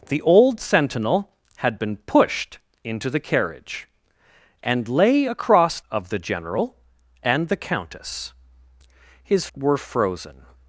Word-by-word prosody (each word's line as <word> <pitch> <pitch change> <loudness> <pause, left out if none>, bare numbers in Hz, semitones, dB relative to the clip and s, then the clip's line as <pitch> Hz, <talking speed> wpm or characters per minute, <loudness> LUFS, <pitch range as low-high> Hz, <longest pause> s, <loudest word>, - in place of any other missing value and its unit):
The 145 +2 -2
old 220 +8 +7
sentinel 150 - +1 0.3
had 120 -4 -1
been 105 -1 -5
pushed 105 - +1 0.2
into 110 +3 -5
the 155 - -1
carriage, - - -3 0.8
and 120 -2 -1
lay 215 - +4
across 210 - +3
of 105 -5 -5
the 105 - -3
general 85 - -4 0.5
and 150 +8 +1
the 200 - 0
Countess; 65 - -7 0.9
his 195 -4 0
were 140 +1 +1
frozen. 80 - -4
130 Hz, 120 wpm, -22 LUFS, 105-175 Hz, 0.9 s, old